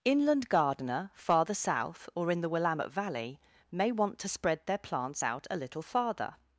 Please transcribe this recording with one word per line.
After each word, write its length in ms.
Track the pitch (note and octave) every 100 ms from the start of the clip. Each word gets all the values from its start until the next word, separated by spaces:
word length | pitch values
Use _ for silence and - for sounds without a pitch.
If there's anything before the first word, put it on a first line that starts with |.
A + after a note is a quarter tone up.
Inland 460 | B3+ C#4+ C#4+ D4 B3
gardener 640 | F3 C#3+ C3+ C3 B2+ F#3+
farther 400 | - - E3 E3
south 560 | G3+ - C3 C3 - -
or 160 | - E3+
in 100 | F3
the 80 | E3+
Willamette 420 | E3 E3+ D#3 -
Valley 480 | F#3+ G3+ C3 A#2 C#3 _ _ _
may 200 | F3 A3
want 260 | A3 G3+ -
to 100 | G3
spread 380 | - F3+ D#3+
their 140 | - G3+
plants 440 | - D3 B2+ D3
out 240 | B2 B2 -
a 80 | F#3
little 240 | B2+ D#3
farther. 540 | D#3+ B3 A#3+ - - - _